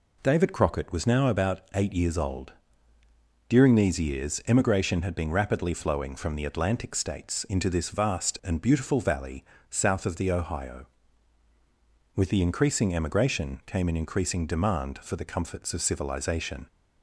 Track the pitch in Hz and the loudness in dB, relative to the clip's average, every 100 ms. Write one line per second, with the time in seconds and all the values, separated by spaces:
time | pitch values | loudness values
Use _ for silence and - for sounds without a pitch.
0 | _ _ - 160 180 - 95 - - 87 | _ _ 2 4 2 4 2 2 -4 -2
1 | 117 123 135 98 95 95 _ 98 101 90 | 2 2 2 2 0 -2 _ -2 0 2
2 | 87 82 73 65 65 - _ _ _ _ | 0 0 -2 -4 -12 -20 _ _ _ _
3 | _ _ _ _ _ 117 165 113 98 87 | _ _ _ _ _ 8 10 8 6 2
4 | 76 67 71 - - 123 123 98 95 90 | -2 -2 -4 -6 2 4 4 2 2 0
5 | 92 85 78 87 104 107 87 80 80 73 | -2 -4 -2 0 0 -2 -2 -2 -2 -2
6 | 67 67 82 76 73 80 85 123 - - | -4 -6 -6 -4 -4 -2 -2 -2 -4 -8
7 | - 71 - - - 95 92 87 - - | -6 -8 -8 -10 -4 -2 0 0 -2 -2
8 | 107 90 - - - 80 110 143 131 135 | -2 -2 -4 -6 -6 -2 2 0 0 -2
9 | - 71 67 65 _ - _ - 104 95 | 0 -4 -6 -14 _ -20 _ -2 0 0
10 | 98 85 95 87 82 76 65 64 64 _ | -2 -2 0 0 -2 -6 -8 -14 -20 _
11 | _ _ _ _ _ _ _ _ _ _ | _ _ _ _ _ _ _ _ _ _
12 | _ - 95 101 87 - 147 - 101 85 | _ -2 2 4 2 2 0 2 0 0
13 | 78 95 131 - 71 67 - 98 87 82 | 0 0 0 -2 -6 -8 -6 -2 -2 -2
14 | 80 101 87 90 78 82 104 82 67 67 | -2 -4 -2 -4 -2 -2 0 -2 -4 -10
15 | - 90 87 - 80 - - 87 - - | -10 -10 -6 -6 -6 -10 -8 -6 -4 -4
16 | 71 69 78 82 - 67 - _ _ _ | -4 -4 -4 -4 -6 -10 -14 _ _ _